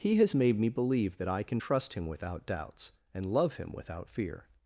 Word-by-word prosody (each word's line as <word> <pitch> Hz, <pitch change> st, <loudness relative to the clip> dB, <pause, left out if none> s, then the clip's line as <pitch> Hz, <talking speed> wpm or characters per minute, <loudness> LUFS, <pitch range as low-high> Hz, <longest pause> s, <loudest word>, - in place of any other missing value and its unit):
"He 215 Hz, +1 st, +4 dB
has 215 Hz, -7 st, +6 dB
made 125 Hz, -5 st, +5 dB
me 115 Hz, +1 st, +3 dB
believe 120 Hz, -6 st, +1 dB
that 90 Hz, -, -3 dB
I 95 Hz, +3 st, 0 dB
can 115 Hz, +1 st, -2 dB
trust 135 Hz, +3 st, 0 dB
him 85 Hz, -, -5 dB
without 85 Hz, +2 st, -7 dB
doubts, -, -, -7 dB, 0.2 s
and 95 Hz, 0 st, -5 dB
love 130 Hz, -, +2 dB
him -, -, -9 dB
without -, -, -10 dB
fear." -, -, -6 dB
115 Hz, 220 wpm, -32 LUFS, 95-135 Hz, 0.2 s, has